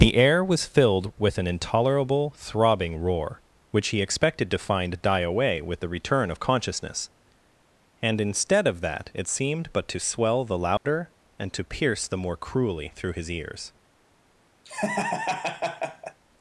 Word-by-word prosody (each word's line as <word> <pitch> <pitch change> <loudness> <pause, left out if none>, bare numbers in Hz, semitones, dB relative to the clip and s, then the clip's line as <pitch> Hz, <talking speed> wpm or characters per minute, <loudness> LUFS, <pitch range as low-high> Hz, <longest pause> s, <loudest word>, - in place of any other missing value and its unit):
The 115 - +9
air 140 +9 +7
was 175 -4 +2
filled 100 -7 +4
with 105 -2 +2
an 95 - 0
intolerable, 135 - +1
throbbing 105 - +2
roar, 85 0 -3 0.3
which 105 0 +1
he 105 - +1
expected 155 +11 +1
to - - +1
find 90 -3 -2
die 95 0 +3
away 85 -1 +1
with 85 0 -7
the 90 - -5
return 125 +10 0
of - - -7
consciousness; 130 -4 -1 0.9
and 110 -1 +2
instead 110 - +3
of 85 - +1
that - - -5
it - - -6
seemed 150 +4 -1
but - - -2
to - - -4
swell 115 +3 +1
the 95 -5 -2
louder 145 - 0 0.3
and - - -7
to - - -5
pierce - - -1
the 95 - -4
more 90 -2 -5
cruelly 105 - -3
through 90 - -5
his 85 0 -8
ears. 85 -3 -8
105 Hz, 150 wpm, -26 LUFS, 90-135 Hz, 0.9 s, The